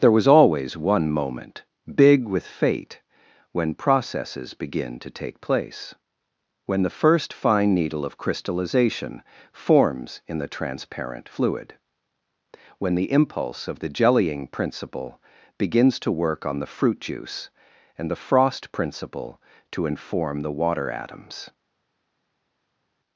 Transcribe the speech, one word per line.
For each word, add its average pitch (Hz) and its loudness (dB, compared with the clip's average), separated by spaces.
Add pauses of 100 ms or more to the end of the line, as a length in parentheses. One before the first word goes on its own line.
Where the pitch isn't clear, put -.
There 110 6
was 104 4
always 98 6
one 85 0
moment, 64 -4 (240)
big 139 6
with 95 -2
fate, - -4 (500)
when 80 0
processes 80 -2
begin 67 -6
to 67 -12
take - -10
place; 101 -4 (720)
when 95 0
the 92 0
first 160 2
fine 104 2
needle 78 0
of 69 -8
crystallization 90 -2 (300)
forms 80 2
in 82 -6
the 73 -4
transparent 65 -8
fluid; 73 -4 (1040)
when 90 0
the 90 0
impulse 135 0
of 78 -8
the 80 -6
jellying 87 2
principle - -8 (360)
begins 110 4
to 107 -2
work 80 -2
on 71 -4
the 69 -8
fruit 120 0
juice, - -10 (480)
and 82 -4
the 82 -6
frost 131 -2
principle 76 -8 (320)
to 87 -4
inform 73 -4
the 76 -4
water 76 -2
atoms. - -14 (1700)